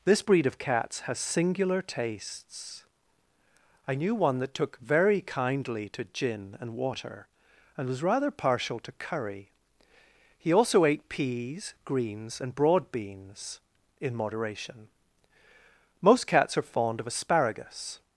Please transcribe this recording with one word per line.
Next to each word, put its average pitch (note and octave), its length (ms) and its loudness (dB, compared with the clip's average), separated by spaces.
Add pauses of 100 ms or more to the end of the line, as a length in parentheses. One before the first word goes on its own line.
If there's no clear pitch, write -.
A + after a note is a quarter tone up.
This G#3 200 4
breed E3+ 260 4
of - 120 0
Cats - 420 -2
has - 180 -6
singular F#3 640 0
tastes; - 1000 -10 (1040)
I C3+ 80 -2
knew F#3 180 -2
one D3 240 2
that C3 160 -4
took - 300 -2
very F3+ 380 4
kindly B2+ 680 -2
to - 140 -8
gin G#2 560 -4
and A#2 140 -8
water, A#2 540 -6 (500)
and C3+ 100 -4
was C3 140 -4
rather B3+ 280 0
partial B2 500 0
to - 120 -14
curry. G2+ 560 -8 (920)
He E3 140 0
also G3+ 320 6
ate D3+ 240 2
peas, B2+ 680 -4 (120)
greens, A2+ 560 -4
and B2+ 140 -6
broad D3+ 360 2
beans G2 680 -10 (420)
(in B2+ 140 -4
moderation). A2 720 -6 (1160)
Most A3 240 8
Cats - 320 4
are D3+ 80 0
fond A2+ 340 -2
of A2+ 60 -8
asparagus. - 920 -2 (180)